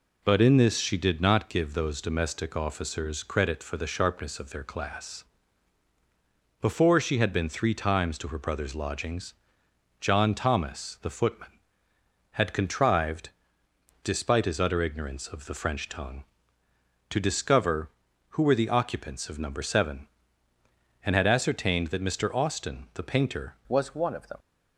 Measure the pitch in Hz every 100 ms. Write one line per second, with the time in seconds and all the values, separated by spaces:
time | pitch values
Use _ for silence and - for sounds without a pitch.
0 | _ _ - 101 120 135 117 - - 92
1 | 92 80 92 107 - 90 76 78 78 73
2 | - 80 82 - 80 80 76 - 78 -
3 | 78 80 - - 90 80 - 78 80 -
4 | 92 - 73 - 71 76 69 - 73 -
5 | - - - _ _ _ _ _ _ _
6 | _ _ _ _ _ _ 110 - 165 170
7 | - 127 110 90 82 - 113 107 101 98
8 | 87 78 - 78 - 76 71 76 71 71
9 | 80 87 - _ _ _ _ _ _ _
10 | - 98 107 101 131 120 71 - - -
11 | - - 117 - - _ _ _ _ _
12 | _ _ _ - 107 - 92 - 131 87
13 | 78 80 - _ _ _ _ _ _ _
14 | - 95 - 120 98 80 90 85 85 73
15 | 73 67 - 78 71 76 82 78 - -
16 | 69 65 - _ _ _ _ _ _ _
17 | _ 110 98 - - 139 87 78 78 _
18 | _ _ _ - 151 120 113 120 117 -
19 | - 69 - 76 76 71 - 110 80 71
20 | 71 _ _ _ _ _ _ _ _ _
21 | - 95 92 123 - 135 98 87 82 92
22 | 92 - 104 123 151 - - 69 - -
23 | - 131 139 - 65 - _ 127 135 147
24 | 170 92 - - _ _ _